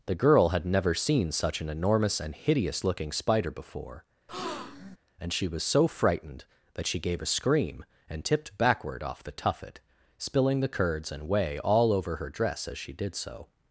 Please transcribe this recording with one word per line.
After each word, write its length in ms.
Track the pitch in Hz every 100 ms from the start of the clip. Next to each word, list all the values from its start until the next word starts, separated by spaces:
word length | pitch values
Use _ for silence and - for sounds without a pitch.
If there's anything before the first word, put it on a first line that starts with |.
| -
The 80 |
girl 340 | 87 139 139 85
had 160 | 90
never 280 | 87 95 87
seen 380 | 82 - 151 82
such 300 | - 80 -
an 80 | 78
enormous 500 | 78 92 110 104 -
and 160 | 80
hideous 480 | - - 147 85 -
looking 280 | 95 87 78
spider 400 | - - 107 80
before, 540 | - - - 65 62 _ _ - 370 339 302 - - 196 - _ _
and 120 | 87
she 140 | - 95
was 160 | 80
so 240 | - 139 165
frightened 580 | - 104 85 78 67 - _ _
that 120 | - -
she 120 | 90
gave 240 | 90 87
a 40 | -
scream 580 | - 127 151 85 - - _ _
and 160 | 80
tipped 320 | - 151 - -
backward 440 | 117 117 73 62
off 200 | 69 -
the 100 | -
tuffet, 480 | - 104 - - - _ _ _ _
spilling 420 | - 139 131 135
the 80 | 131
curds 440 | - 87 78 -
and 160 | 73 76
whey 300 | 104 82 73
all 340 | 98 107 117
over 240 | 101 85 80
her 140 | -
dress 360 | - 110 73 -
as 120 | 69
she 140 | -
did 220 | - 98
so. 340 | - - 110 - _ _